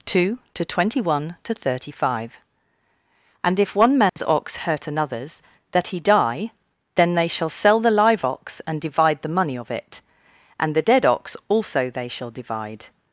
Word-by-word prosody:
Two 190 +6 +1 0.2
to 170 - -2
twenty 180 - 0
one 155 +4 -4
to 230 - -3
thirty 135 - -4
five 115 -2 -3 1.0
And 180 +2 +1
if 200 -1 +1
one 235 +7 +6
man's 200 -5 +3
ox 155 -2 0
hurt 155 -1 -2
another's, 150 -2 -4 0.3
that 180 -1 +2
he 180 - -5
die; 205 - +2 0.4
then 175 -1 +4
they 170 -1 +2
shall 165 -1 0
sell 210 +6 +5
the 230 0 +4
live 215 -5 +4
ox, 130 +1 -5
and 160 -1 -6
divide 160 -1 +2
the 155 +1 -5
money 155 -9 0
of 120 -3 -12
it; - - -7 0.6
and 155 -1 -1
the 160 - +4
dead 245 +10 +4
ox - - +1
also 195 -12 +1
they 125 0 -7
shall 120 -1 -8
divide. 110 -3 -9
160 Hz, 175 wpm, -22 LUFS, 135-205 Hz, 1.0 s, one